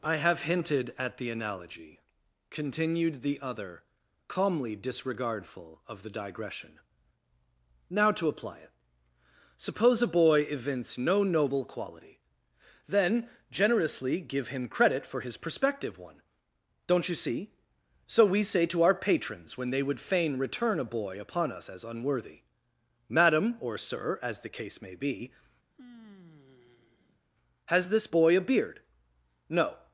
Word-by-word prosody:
"I 160 +1 +1
have 170 +2 +2
hinted 150 -7 0
at 130 -1 -4
the 125 -2 -5
analogy," 95 -8 -8 0.5
continued 160 0 -2
the 145 +1 -2
other, 105 -10 -9 0.4
calmly 170 - -1
disregardful 115 -7 -6
of 115 -4 -13
the 110 - -11
digression; 100 -3 -8 1.1
"now 210 +2 +4
to 165 -5 -1
apply 150 - -5
it. - - -23 0.9
Suppose 235 - +3
a 240 - +4
boy 160 -3 +6
evince 140 -4 -2
no 185 +11 +3
noble 145 -8 +1
quality. - - -12 0.7
Then 205 +5 +2 0.2
generously 185 - +2
give 140 -6 -4
him 125 -1 -5
credit - - +3
for - - -6
his 125 -2 -4
prospective 275 - -2
one. - - -19 0.6
Don't 180 -1 +4
you 180 - -1
see? 170 - +1 0.5
So 225 - +7
we 205 +1 +3
say 185 -4 +5
to 170 0 +1
our 180 +3 +7
patrons 90 - -1
when 125 -1 -5
they 135 +2 0
would 140 +1 -3
fain 165 -8 0
return 215 - 0
a - - -2
boy 105 -4 -6
upon 170 +9 -2
us - - -7
as 90 - -10
unworthy: 115 +2 -5 0.7
'Madam, 170 - +5
or - - -5
sir, - - -3
(as - - -4
the - - -10
case - - -7
may - - -13
be) - - -5 2.4
has 180 +1 +3
this 220 0 +3
boy 165 -1 +6
a - - +3
beard?' 235 +8 0 0.7
'No.' - - +1
150 Hz, 135 wpm, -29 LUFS, 125-180 Hz, 2.4 s, So